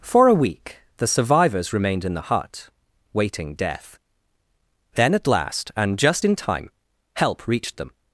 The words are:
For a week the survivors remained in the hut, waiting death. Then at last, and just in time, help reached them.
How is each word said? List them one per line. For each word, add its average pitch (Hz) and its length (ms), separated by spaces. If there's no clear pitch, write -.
For 254 260
a 240 60
week 131 480
the 120 100
survivors 123 640
remained 98 320
in 92 120
the 80 60
hut, - 460
waiting 95 420
death. 78 420
Then 117 180
at - 140
last, 87 500
and 101 200
just 147 280
in 208 100
time, - 360
help - 320
reached - 300
them. - 160